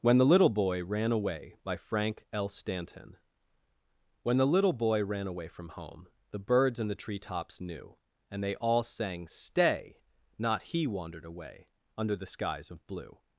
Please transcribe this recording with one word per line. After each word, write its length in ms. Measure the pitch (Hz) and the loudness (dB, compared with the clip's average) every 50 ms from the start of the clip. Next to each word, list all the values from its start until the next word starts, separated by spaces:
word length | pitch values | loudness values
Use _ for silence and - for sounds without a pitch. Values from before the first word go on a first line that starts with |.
| - | 6
WHEN 140 | 117 123 | 6 6
THE 80 | 127 127 | 8 8
LITTLE 240 | 135 170 190 190 143 | 8 8 8 8 6
BOY 340 | 104 104 98 92 90 90 87 | 6 4 2 2 2 0 -2
RAN 280 | 87 104 107 110 113 | 0 0 0 2 2
AWAY 420 | 117 110 101 95 82 78 69 73 - _ _ | 2 2 0 -2 -4 -4 -8 -14 -18 _ _
BY 140 | 95 92 | -4 -4
FRANK 480 | 87 - - 113 107 104 110 104 - - _ - | -4 -4 -2 0 0 0 0 -2 -6 -12 _ -4
L. 160 | 107 101 98 | -4 -2 -2
STANTON 680 | - - - - 95 90 87 - - - - - - _ _ _ _ _ _ _ _ _ _ _ _ _ _ _ _ _ _ _ _ _ _ | -6 -6 -4 -4 -4 -4 -4 -8 -12 -16 -18 -18 -20 _ _ _ _ _ _ _ _ _ _ _ _ _ _ _ _ _ _ _ _ _ _
When 140 | 120 123 | 2 4
the 100 | 131 135 | 4 4
little 260 | 139 156 190 196 190 147 | 4 4 4 4 4 2
boy 320 | 110 117 110 110 107 104 | 2 2 2 4 2 2
ran 220 | 98 104 101 98 | 0 -2 -2 -2
away 200 | 95 90 90 82 | -4 -4 -6 -8
from 220 | 82 - - 87 85 | -8 -10 -10 -12 -10
home 380 | - - 82 76 - 78 90 - _ _ _ _ | -10 -10 -10 -10 -12 -14 -18 -20 _ _ _ _
The 80 | - 101 | -10 -10
birds 400 | 98 - 127 127 135 135 117 117 | 0 4 4 4 4 4 2 0
in 80 | 110 | -2
the 80 | 104 101 | -2 -2
treetops 680 | - - - 104 98 - - 98 87 82 - - - | -4 -6 -8 -8 -8 -6 -4 -4 -4 -4 -6 -10 -8
knew, 360 | 90 87 82 69 - - - _ _ _ _ _ _ _ | -8 -8 -8 -8 -12 -16 -20 _ _ _ _ _ _ _
And 120 | 101 101 101 | -6 -2 -2
they 120 | 98 98 | -2 -2
all 260 | - - 117 117 120 | 0 0 2 2 2
sang 460 | 117 - - - 110 95 90 87 87 | 0 -2 -4 -4 -4 -4 -4 -6 -8
"Stay!" 720 | - - - - - _ 175 175 160 110 78 - 92 - _ _ _ _ _ _ _ _ - | -12 -12 -12 -12 -4 _ 2 2 2 2 -2 -6 -14 -20 _ _ _ _ _ _ _ _ -4
Not 240 | 113 113 110 98 - | 0 0 0 -2 -4
he 240 | - - 170 160 | -4 -2 -2 0
wandered 380 | 131 104 92 85 82 85 82 80 | 0 -2 -4 -6 -8 -10 -12 -12
away 420 | 82 85 87 80 65 50 - - _ _ _ _ _ _ | -12 -12 -12 -12 -14 -14 -18 -20 _ _ _ _ _ _
Under 180 | - 110 107 104 | -4 0 0 0
the 100 | 90 95 | -2 -4
skies 440 | - - - 104 85 76 71 73 - | -10 -6 -4 -4 -4 -4 -6 -8 -14
of 160 | 87 82 _ | -16 -18 _
blue. 320 | - 98 87 69 50 - _ _ _ _ | -10 -8 -8 -8 -12 -18 _ _ _ _